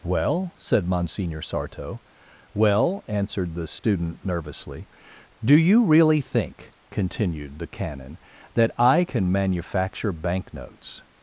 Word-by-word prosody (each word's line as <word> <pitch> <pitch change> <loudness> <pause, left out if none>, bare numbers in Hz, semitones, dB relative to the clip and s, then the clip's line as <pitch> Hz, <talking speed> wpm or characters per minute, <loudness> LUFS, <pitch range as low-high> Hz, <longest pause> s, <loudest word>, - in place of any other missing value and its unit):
"Well?" 170 - -1
said 90 -5 0
Monsignor 85 -2 -3
Sarto. - - -6 0.5
"Well?" 110 - +3
answered 100 -4 -3
the 85 -1 -5
student 85 -1 -3
nervously. 85 -6 -6 0.6
"Do 140 +5 +8
you 185 +10 +6
really 155 -4 +6
think," - - -4 0.2
continued 80 -7 -3
the 85 - -6
canon, 65 -2 -8 0.4
"that 115 -1 +4
I 130 +9 +6
can 95 - -1
manufacture 95 +1 -1
banknotes?" 85 +3 -7
95 Hz, 110 wpm, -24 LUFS, 85-120 Hz, 0.6 s, Do